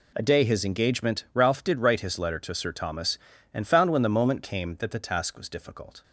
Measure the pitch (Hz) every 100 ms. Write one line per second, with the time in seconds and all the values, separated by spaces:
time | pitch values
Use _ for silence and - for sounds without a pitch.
0 | _ - 113 147 117 107 98 95 117 123
1 | 98 107 - 123 127 135 - 127 120 113
2 | 95 87 85 80 - 87 87 80 82 80
3 | 85 - - - _ 113 104 165 180 151
4 | 117 107 123 135 - 98 87 85 110 113
5 | - 87 - - - 82 - - 98 -
6 | _